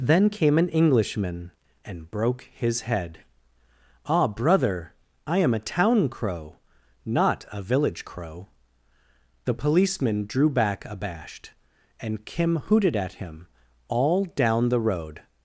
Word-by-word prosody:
Then 180 +10 +5
came 155 -8 +3
an 170 +2 +4
Englishman 105 - +1 0.3
and 80 -3 -12
broke 120 +6 -2
his 115 -1 -2
head. 95 -9 -4 0.9
Ah, - - +3
brother, 105 - +1 0.3
I 170 +5 +1
am 155 -11 +3
a 110 - 0
town 180 - +2
crow, 85 -11 -7 0.4
not - - +1
a 100 - -8
village 130 +9 -1
crow!" 85 +2 -12 1.0
The - - 0
policeman 150 - +1
drew 140 +8 +2
back 110 -6 0
abashed, 85 -6 -10 0.5
and 110 -1 -6
Kim 170 0 0
hooted 195 +3 +2
at 95 -2 -3
him 85 -3 -12 0.4
all 160 +11 +1
down 115 -7 +1
the 120 0 +2
road. 85 -9 -3
115 Hz, 130 wpm, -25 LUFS, 95-155 Hz, 1.0 s, Then